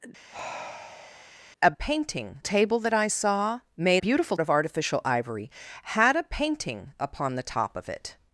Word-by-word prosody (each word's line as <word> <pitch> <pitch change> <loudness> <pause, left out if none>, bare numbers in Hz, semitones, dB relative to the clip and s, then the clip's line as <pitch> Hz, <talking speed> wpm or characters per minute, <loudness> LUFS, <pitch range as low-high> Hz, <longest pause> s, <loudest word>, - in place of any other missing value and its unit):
A - - +8
painting 150 - -5
table 215 +8 +2
that 230 0 -1
I 215 -1 +4
saw 210 +3 +1 0.2
made 180 +2 +4
beautiful 220 - +2
of 160 - 0
artificial 155 +1 +1
ivory, 120 -4 -2 0.3
had 230 +6 +5
a 340 - +1
painting 285 - -5
upon 140 -1 -4
the 125 - -4
top - - -3
of - - -10
it. - - -10
200 Hz, 135 wpm, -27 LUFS, 140-230 Hz, 0.3 s, A